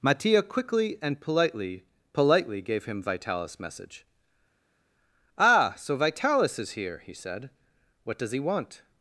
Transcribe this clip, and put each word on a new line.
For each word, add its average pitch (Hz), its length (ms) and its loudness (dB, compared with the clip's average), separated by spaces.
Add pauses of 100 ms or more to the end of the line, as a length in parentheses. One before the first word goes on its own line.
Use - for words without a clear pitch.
Mattia 208 380 4
quickly 220 580 -2
and 143 220 -4
politely 117 640 -2 (280)
politely 143 480 4
gave 104 260 -4
him 104 180 -6
Vitalis' 90 560 -4
message. - 480 -14 (1300)
"Ah, 202 400 6
so - 180 -4
Vitalis 196 640 0
is 104 120 -8
here," 90 260 -8
he - 160 -18
said; 104 360 -12 (540)
"what 113 140 -6
does 113 140 -4
he 127 80 -4
want?" 165 420 -6 (180)